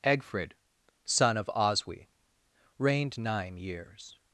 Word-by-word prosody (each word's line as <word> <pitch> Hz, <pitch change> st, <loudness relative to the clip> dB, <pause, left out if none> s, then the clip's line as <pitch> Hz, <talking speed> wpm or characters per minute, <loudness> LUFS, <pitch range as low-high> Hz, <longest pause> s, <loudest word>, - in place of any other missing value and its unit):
Egfrid, 130 Hz, -, +1 dB, 0.5 s
son 115 Hz, -2 st, +5 dB
of 105 Hz, -, -4 dB
Oswy, 105 Hz, -1 st, 0 dB, 0.7 s
reigned 140 Hz, -1 st, +1 dB
nine 105 Hz, -5 st, -4 dB
years. 90 Hz, -2 st, -12 dB
110 Hz, 95 wpm, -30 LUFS, 95-135 Hz, 0.7 s, son